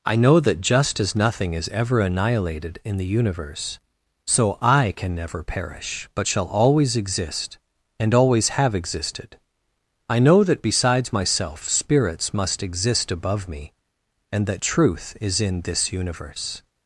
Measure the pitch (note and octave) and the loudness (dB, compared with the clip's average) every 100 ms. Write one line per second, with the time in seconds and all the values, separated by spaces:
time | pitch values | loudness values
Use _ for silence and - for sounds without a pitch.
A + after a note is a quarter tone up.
0 | - A2+ B2 E3 C#3 E2+ F#2+ B2 C#3+ - | 2 4 6 6 4 0 2 2 2 -2
1 | G2+ G#2 A2 - F#2 E2 - G#2 A#2+ B2 | -2 0 0 0 -4 -4 -4 -4 0 2
2 | F#2+ F#2 G#2+ A#2+ F2 D#2+ E2 E2 A2 G2 | 2 0 0 0 -2 -4 -8 -10 -6 -4
3 | F#2 G#2+ A2+ E2+ D2 D#2 - - _ _ | -2 0 0 -2 -8 -10 -10 -12 _ _
4 | _ _ - - G#2+ F#2 A#2+ C#3 A2+ - | _ _ -2 2 2 2 2 4 2 -2
5 | F2+ E2+ E2+ E2+ - - E2 - - - | -4 -4 -6 -8 -6 -6 -6 -10 -12 -12
6 | - - G2 - F2+ G#2 B2 D3+ C#3 A#2 | -10 -6 -2 -2 -2 4 4 4 2 0
7 | G2 F#2 E2+ - - - _ _ _ _ | -4 -6 -6 -8 -10 -14 _ _ _ _
8 | A2 A#2+ C3 A#2 - - C3+ G2 E2+ D#2+ | 2 4 6 4 2 0 0 0 -4 -8
9 | - - - - _ _ _ _ _ _ | -8 -10 -16 -20 _ _ _ _ _ _
10 | - A#2 C3 F#3+ F#3+ D3 A2 - B2+ B2+ | -2 4 8 8 6 2 0 2 2 2
11 | C3 G#2 F#2 - F2 D2 - - - D3 | 0 -2 0 -2 -4 -8 -4 -4 2 2
12 | G2 D#2+ - G#2 F#2 - F#2 F2 G#2 - | 2 -2 -4 -2 -2 -4 -6 -2 0 0
13 | - F2 F#2+ G#2 F2+ D2 D2 _ _ _ | -2 -4 -2 -4 -4 -12 -14 _ _ _
14 | _ _ _ G2+ G#2 G2 - - D3 D#2+ | _ _ _ -2 -2 -2 -2 2 2 2
15 | - - G#2 F2+ G#2 F#2 E2+ E2 - F2+ | -10 -6 -4 -2 -2 -2 -4 -4 -4 -4
16 | F#2 - D2+ - - - _ _ | -6 -8 -12 -12 -12 -12 _ _